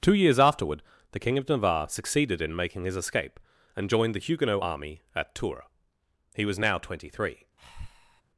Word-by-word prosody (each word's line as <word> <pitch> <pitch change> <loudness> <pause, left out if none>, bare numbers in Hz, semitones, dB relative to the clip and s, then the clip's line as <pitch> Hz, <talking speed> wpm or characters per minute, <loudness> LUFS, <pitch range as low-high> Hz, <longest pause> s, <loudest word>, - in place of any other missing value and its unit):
Two 185 +2 +6
years 170 -10 +6
afterward 135 - +5 0.3
the - - -7
King 125 +3 0
of 135 -1 -3
Navarre 105 - +2
succeeded 145 - 0
in 80 +1 -3
making 90 +1 -4
his 95 0 -3
escape, 95 - -3 0.4
and 100 +1 -4
joined 115 -1 +3
the - - -4
Huguenot 145 -12 0
army 75 -2 -6
at - - -4
Tours. - - -6 0.7
He 105 - 0
was 100 -1 -2
now 110 -1 +3
twenty - - -11
three. - - -5
105 Hz, 170 wpm, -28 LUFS, 90-140 Hz, 0.7 s, Two